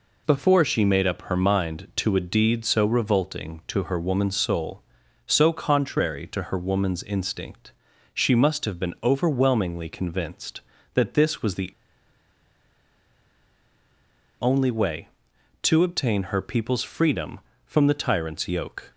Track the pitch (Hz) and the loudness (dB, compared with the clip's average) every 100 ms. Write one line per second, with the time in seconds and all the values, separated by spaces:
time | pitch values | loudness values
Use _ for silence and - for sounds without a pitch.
0 | _ _ - 139 - 185 156 - 101 95 | _ _ 0 2 4 4 4 2 4 4
1 | 92 90 - 90 95 101 82 80 92 - | 2 -2 -2 2 4 2 0 -6 -8 -2
2 | 113 95 87 110 110 117 - 117 107 120 | 0 0 2 2 2 0 -2 0 2 0
3 | 107 101 90 85 82 80 - 101 90 87 | 2 0 0 -8 -10 -12 -4 -4 -2 -2
4 | 87 92 101 - - 92 82 90 _ _ | 0 0 0 -2 -2 -2 -4 -10 _ _
5 | _ _ - - 160 160 - 143 135 - | _ _ -4 2 2 2 0 0 0 -2
6 | 85 73 82 101 90 92 90 95 98 90 | -2 -4 -6 -6 -4 -4 -2 0 0 -2
7 | - 101 90 - 82 - - _ _ _ | -4 -4 -4 -8 -12 -14 -20 _ _ _
8 | _ - - 120 143 151 110 87 87 - | _ -4 2 4 2 0 -6 -4 -4 -2
9 | 120 135 175 127 135 120 90 85 82 - | 0 2 0 2 2 2 0 -4 -8 -4
10 | 90 90 78 - - - _ _ _ - | -4 -2 -4 -8 -14 -16 _ _ _ -2
11 | 113 - 156 - 107 92 92 _ _ _ | 0 2 0 0 -4 -2 -8 _ _ _
12 | _ _ _ _ _ _ _ _ _ _ | _ _ _ _ _ _ _ _ _ _
13 | _ _ _ _ _ _ _ _ _ _ | _ _ _ _ _ _ _ _ _ _
14 | _ _ _ _ 123 135 131 113 95 80 | _ _ _ _ 0 2 0 0 0 -2
15 | - _ _ _ _ _ - 160 175 175 | -12 _ _ _ _ _ 2 2 2 0
16 | 127 101 92 98 - 120 113 127 - - | 0 0 0 -4 -2 -4 -2 -4 -6 0
17 | 160 98 80 82 _ _ _ 156 143 143 | 0 0 -6 -12 _ _ _ 2 4 2
18 | - 95 80 80 - 87 76 - - | 0 0 0 -6 -4 -4 -4 -12 -18